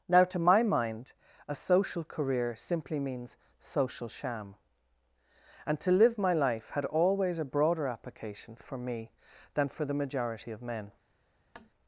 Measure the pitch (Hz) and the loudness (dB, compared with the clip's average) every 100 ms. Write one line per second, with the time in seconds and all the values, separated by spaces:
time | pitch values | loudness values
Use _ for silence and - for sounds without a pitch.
0 | - 175 185 175 170 202 233 143 117 110 | 6 6 6 4 6 6 4 2 0 -4
1 | 127 - _ - - 147 - 185 196 175 | -12 -18 _ -20 -6 -4 4 4 4 -4
2 | 156 - 135 127 120 117 - 170 - 151 | -6 -4 0 0 -2 -4 -2 -4 -2 -4
3 | 139 127 123 - _ _ - 156 131 - | -4 -6 -10 -16 _ _ -4 0 0 -2
4 | 117 - 131 117 101 98 _ _ _ _ | -8 -6 -6 -6 -10 -16 _ _ _ _
5 | _ _ _ _ - - - 151 185 185 | _ _ _ _ -20 -12 -6 -2 2 6
6 | 233 214 190 170 135 113 - 151 135 156 | 6 4 0 2 2 0 -4 -4 -2 2
7 | 180 196 185 165 143 143 151 165 139 117 | 2 2 0 -2 -2 2 2 2 -2 -4
8 | 131 - 110 101 - 113 - 127 123 117 | -10 -10 -10 -10 -14 -18 -10 -8 -6 -6
9 | 113 _ - - - - 139 - 135 143 | -8 _ -20 -20 -6 -2 -2 -2 -4 -2
10 | 139 135 120 113 120 110 120 113 101 _ | -2 -2 -4 -6 -10 -10 -6 -6 -8 _
11 | _ _ _ _ _ - - _ | _ _ _ _ _ -20 -20 _